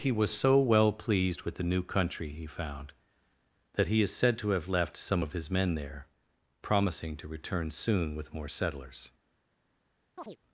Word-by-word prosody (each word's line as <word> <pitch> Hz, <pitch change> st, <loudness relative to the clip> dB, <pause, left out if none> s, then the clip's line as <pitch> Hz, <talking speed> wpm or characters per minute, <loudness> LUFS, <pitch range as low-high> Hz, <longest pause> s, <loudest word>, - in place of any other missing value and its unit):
He 135 Hz, -, +1 dB
was 110 Hz, -3 st, +2 dB
so 135 Hz, +6 st, +6 dB
well 110 Hz, -5 st, +5 dB
pleased 95 Hz, -4 st, 0 dB
with -, -, -6 dB
the 90 Hz, -1 st, -2 dB
new 90 Hz, 0 st, +1 dB
country 90 Hz, -4 st, -2 dB
he 80 Hz, +2 st, -10 dB
found 75 Hz, -3 st, -8 dB, 0.8 s
that -, -, +2 dB
he 110 Hz, +1 st, +3 dB
is 100 Hz, -, +1 dB
said 125 Hz, -1 st, +3 dB
to 105 Hz, -3 st, -3 dB
have 95 Hz, -4 st, 0 dB
left 90 Hz, -3 st, 0 dB
some 100 Hz, -3 st, 0 dB
of 85 Hz, -1 st, -4 dB
his 80 Hz, -2 st, -5 dB
men 95 Hz, -2 st, +1 dB
there, 70 Hz, -1 st, -9 dB, 0.5 s
promising 85 Hz, -6 st, 0 dB
to 80 Hz, -, -12 dB
return 80 Hz, +1 st, -5 dB
soon 80 Hz, -1 st, +1 dB
with 75 Hz, 0 st, -10 dB
more 75 Hz, -2 st, -7 dB
settlers. 70 Hz, -5 st, -5 dB
90 Hz, 170 wpm, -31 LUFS, 75-100 Hz, 0.8 s, so